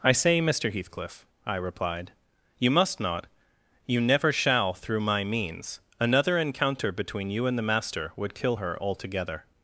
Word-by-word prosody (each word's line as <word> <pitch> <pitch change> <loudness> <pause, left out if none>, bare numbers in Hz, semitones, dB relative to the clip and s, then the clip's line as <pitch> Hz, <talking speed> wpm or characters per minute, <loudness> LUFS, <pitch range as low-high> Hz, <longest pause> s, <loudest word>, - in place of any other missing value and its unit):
"I 130 - +8
say, 165 +7 +5
Mister 155 -8 +1
Heathcliff," 95 -3 -9 0.2
I 105 -2 -2
replied, 90 -1 -5 0.4
"you 125 0 +4
must 180 +6 +4
not: 85 -2 -3 0.6
you 120 -1 +1
never 140 +6 +5
shall, 125 -9 +3
through 110 +4 -3
my 105 -1 +1
means. 100 -5 -4 0.2
Another 140 +9 +4
encounter 135 -6 0
between 100 +2 -5
you 110 +5 -2
and 125 -1 +1
the 110 -2 -2
master 110 +1 -1
would 100 -1 -5
kill 125 -3 -1
her 90 -6 -5
altogether." 95 -2 -5
110 Hz, 160 wpm, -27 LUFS, 95-130 Hz, 0.6 s, I